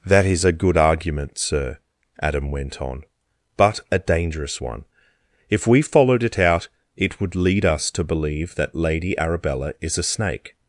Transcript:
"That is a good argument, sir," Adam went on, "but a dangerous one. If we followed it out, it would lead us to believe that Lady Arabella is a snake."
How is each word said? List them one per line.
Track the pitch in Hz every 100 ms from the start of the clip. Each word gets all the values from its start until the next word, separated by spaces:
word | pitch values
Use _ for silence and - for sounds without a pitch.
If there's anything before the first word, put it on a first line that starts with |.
"That | 92 98
is | 95 87
a | 92
good | 82 95 82
argument, | 78 80 82 73 71 -
sir," | - 76 65 - _ _ _ -
Adam | 73 73 69
went | 69 69 -
on, | 65 65 - _ _ _ _ -
"but | 104 107 _
a | 92
dangerous | - 85 85 78 71 -
one. | 64 55 - _ _ _ _ _ _
If | 107 117
we | 127
followed | 151 156 131 123
it | 117 -
out, | 87 85 - _ _
it | - 95 -
would | 95
lead | 92 92 98
us | 95 76 -
to | -
believe | 78 80 76 76 85
that | - 71
Lady | - 82 80 90 -
Arabella | 80 82 78 65 73 -
is | 82 -
a |
snake." | 85 - 101 57 - _